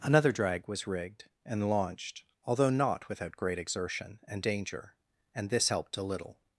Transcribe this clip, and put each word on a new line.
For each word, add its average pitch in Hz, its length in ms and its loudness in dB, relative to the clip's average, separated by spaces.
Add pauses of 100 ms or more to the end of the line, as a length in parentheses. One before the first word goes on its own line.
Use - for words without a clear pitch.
Another 147 280 6
drag 92 360 0
was 101 200 -6
rigged 92 420 -6 (160)
and 104 240 0
launched, 95 540 -2 (220)
although 131 240 4
not 131 400 0
without 90 260 -8
great 90 240 -2
exertion 95 680 -6
and 101 160 -6
danger, 101 520 -4 (380)
and 101 160 -4
this 120 200 2
helped 87 300 -2
a 101 60 -4
little. 95 380 -6 (180)